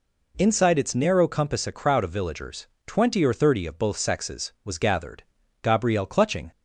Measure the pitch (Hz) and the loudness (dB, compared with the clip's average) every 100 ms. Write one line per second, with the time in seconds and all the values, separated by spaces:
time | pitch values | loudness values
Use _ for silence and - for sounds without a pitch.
0 | _ _ _ - 202 214 180 160 123 123 | _ _ _ 0 2 4 4 4 0 0
1 | 151 185 170 - 147 113 - - 147 135 | 2 2 2 0 -2 -2 -6 -2 0 2
2 | 92 95 87 76 65 - - _ - - | 0 -4 -6 -6 -12 -14 -18 _ -6 0
3 | 240 220 139 113 151 117 82 78 107 98 | 0 2 2 4 2 2 -2 -2 -2 -2
4 | - 87 - 67 - _ - 92 110 92 | -4 -4 -6 -10 -12 _ -12 -2 0 0
5 | 64 53 _ _ _ _ 117 110 120 107 | -4 -18 _ _ _ _ 0 2 2 0
6 | 98 - 214 87 71 _ | 0 0 0 -2 -10 _